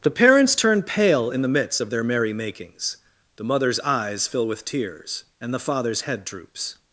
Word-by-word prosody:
The 150 Hz, -, +4 dB
parents 260 Hz, -, +7 dB
turn 220 Hz, -6 st, +4 dB
pale 185 Hz, -, +2 dB
in 130 Hz, +1 st, -2 dB
the 130 Hz, -, 0 dB
midst 135 Hz, +1 st, +1 dB
of -, -, -4 dB
their 115 Hz, -2 st, -2 dB
merry 115 Hz, -2 st, 0 dB
makings, 105 Hz, -4 st, -6 dB, 0.4 s
the 105 Hz, -, -12 dB
mother's 130 Hz, -1 st, +1 dB
eyes 105 Hz, -8 st, -1 dB
fill 120 Hz, -5 st, -2 dB
with 110 Hz, 0 st, -6 dB
tears, -, -, -6 dB, 0.2 s
and 120 Hz, +2 st, -6 dB
the 130 Hz, -, -3 dB
father's 125 Hz, -5 st, -2 dB
head 125 Hz, -9 st, -6 dB
droops. -, -, -8 dB
125 Hz, 190 wpm, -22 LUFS, 115-145 Hz, 0.4 s, parents